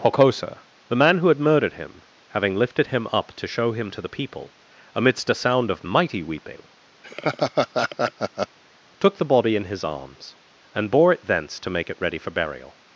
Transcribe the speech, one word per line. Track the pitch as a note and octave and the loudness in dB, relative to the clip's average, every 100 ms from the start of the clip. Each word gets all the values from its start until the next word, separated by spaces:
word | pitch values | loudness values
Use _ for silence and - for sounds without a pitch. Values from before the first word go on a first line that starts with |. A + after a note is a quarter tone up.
Hokosa, | A#2 - C3+ - D#2+ - - _ _ | 2 6 4 4 -10 -12 -20 _ _
the | |
man | A#2+ D3+ F#3 | 4 4 4
who | F3 | 2
had | C#3 | 2
murdered | D3+ D3+ G#2+ | 4 2 2
him, | - D2 C#2+ _ _ _ | -4 -16 -16 _ _ _
having | G#2+ G2+ | -2 0
lifted | F#2+ A#2+ - C#3+ | 0 0 0 0
him | B2+ A2+ | -2 0
up | G#2 - | -2 -2
to | - | -10
show | - - A#2 | -8 -2 -2
him | A2+ G#2 | -2 -8
to | - | -8
the | E2+ | -10
people, | - C#3 - C2+ _ _ - - | -8 -10 -10 -16 _ _ -20 -8
amidst | - B2 B2 - | 2 2 2 -2
a | |
sound | A#2 B2+ B2+ A2+ | 0 2 2 0
of | F2+ | -4
mighty | F2 A#2+ F3+ G#2 | 0 0 0 -4
weeping, | D#2+ D#2 - C#2 - _ _ _ - - D3+ - C#3 - B2 B2+ A2+ - A#2+ - G#2+ - G2 _ _ _ _ _ | -6 -8 -10 -18 -20 _ _ _ -18 -6 -6 -2 -2 0 -2 -2 -4 -2 -4 -4 -8 -6 -8 _ _ _ _ _
took | G3 G3 | 0 2
the | D3+ | 4
body | C3 A2+ | 4 4
in | G#2 F#2 | 0 -2
his | G2 | -6
arms | E2+ C#2+ C2+ C2+ - - _ _ _ | -6 -6 -12 -18 -20 -20 _ _ _
and | - G#2+ | -6 2
bore | B2+ F3 | 4 4
it | F3 - | 2 0
thence | F2+ D2 - | -2 -2 -10
to | - | -6
make | F2 E2+ | -4 -4
it | - | -4
ready | F2+ D#2+ | -4 -4
for | - | -6
burial. | E2+ D#2+ C2 C2+ - _ | -4 -4 -6 -16 -20 _